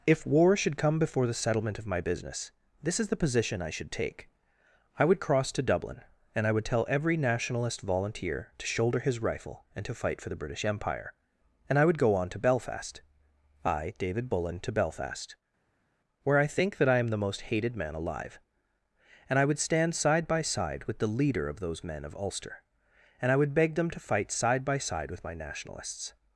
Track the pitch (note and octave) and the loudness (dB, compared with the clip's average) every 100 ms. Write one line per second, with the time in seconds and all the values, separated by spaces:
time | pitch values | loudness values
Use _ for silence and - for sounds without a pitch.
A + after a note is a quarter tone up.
0 | - D#3 C3 D3 F3 G3+ F3+ C#3+ D3+ D#3+ | 4 2 4 6 6 6 0 0 0 2
1 | D#3 C3+ B2 A#2 A#2 A2+ G#2+ G#2 G#2+ F2+ | 0 2 0 0 0 0 0 -4 -2 -2
2 | F2 F2 D2+ - - _ _ _ D3 F3+ | 0 -4 -4 -10 -12 _ _ _ -4 -2
3 | A3 G#3 D3+ A#2+ - G2 D#2+ - D#2 - | -2 0 2 2 2 -4 -4 -8 -8 -4
4 | D#2 - - _ _ _ _ _ _ - | -6 -6 -20 _ _ _ _ _ _ 0
5 | D3+ F#3+ - C3+ C3 - A#2 F2 A1+ - | 4 4 4 2 2 -2 2 0 0 -12
6 | - _ _ A2+ G#2+ A2 - A#2+ A2+ C#3+ | -18 _ _ 0 2 2 2 0 2 0
7 | D#3+ E3 C3+ A#2 - A#2+ A#2+ - G2 F#2 | 2 2 2 0 0 -2 -2 -4 0 0
8 | G2+ - F2+ C2+ - - - - A#2 B2+ | 0 -4 -4 -4 -6 -10 -4 2 2 2
9 | C#3 A#2 G#2+ D2 - - _ - G#2 A2+ | 0 0 -2 -2 -8 -16 _ -10 -8 -4
10 | F#2 C#2+ - E2+ D2+ C#2+ G#2+ G#2 F2+ B1+ | -2 -2 -6 -6 -6 -4 -4 -2 -4 -4
11 | - _ _ _ _ _ _ C#3 D#3+ E3 | -8 _ _ _ _ _ _ 4 4 4
12 | A#2+ G2 F2+ G2 B2+ B2+ - G#2+ - - | 4 4 0 0 2 2 -2 -10 -10 -16
13 | _ _ _ _ _ _ F2+ D#2 E2 - | _ _ _ _ _ _ -2 0 -4 -4
14 | F#2 G2+ B2 F#2 E2+ F2 - A2 E2+ - | -4 -2 -2 -2 -2 -4 -4 0 0 -2
15 | C2 - - - _ _ _ _ _ _ | -8 -8 -14 -18 _ _ _ _ _ _
16 | _ _ C#3 C#3+ D3 - F#3 - C3 B2 | _ _ 2 2 2 0 0 2 4 4
17 | A#2+ G#2+ G2+ - - A2 A#2 A#2 D#2 D#2 | 2 0 0 -2 -2 -2 -2 -4 -6 -4
18 | E2+ D2+ - - _ _ _ _ _ _ | -4 -6 -10 -14 _ _ _ _ _ _
19 | _ - - C3+ C#3+ D3+ - D#3+ E3 E3 | _ -20 -2 2 2 2 2 2 2 2
20 | D3+ D#3+ E3 E3 D3+ - E2 C#2 - - | 2 2 2 -2 0 -2 -2 -4 -6 -2
21 | A2 A2+ C#3+ F#2 D2 D2+ E2+ D#2+ E2+ D2+ | 0 2 2 2 -2 -2 -4 -4 -6 -8
22 | D2 D2+ G2 - - - _ _ _ _ | -8 -6 -6 -6 -12 -16 _ _ _ _
23 | _ _ B2+ C3+ D3 D3 D#3+ D#3 E3+ - | _ _ 2 4 4 4 2 2 -2 -4
24 | - G#2 - - A#2 C3 C3+ C#3 - E2 | 0 0 0 0 2 2 0 -2 -2 -4
25 | C#2+ F2+ E2+ E2 D2+ - - - - - | -4 -8 -8 -8 -8 -10 -10 -12 -12 -12
26 | - _ _ | -12 _ _